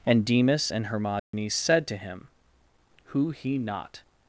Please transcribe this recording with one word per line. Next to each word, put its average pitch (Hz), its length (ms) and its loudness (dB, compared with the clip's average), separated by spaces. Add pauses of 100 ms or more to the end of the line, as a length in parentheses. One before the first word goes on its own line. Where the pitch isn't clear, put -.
And 117 200 6
Demas 123 460 4
and 110 180 -4
Hermogenes 104 640 -4
said 165 340 2
to 104 100 -6
him," 95 300 -12 (760)
Who 147 260 -2
he 135 260 -6
not. 104 440 -6 (280)